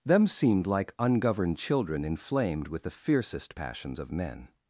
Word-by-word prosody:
Them 195 +6 +7
seemed 115 - +3
like 95 -1 -1
ungoverned 115 -8 +2
children 95 - 0
inflamed 80 - -2
with 80 +1 -7
the - - -6
fiercest 135 -8 -1
passions 65 -1 -8
of - - -9
men. 85 +2 -6
100 Hz, 155 wpm, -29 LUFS, 80-130 Hz, -, Them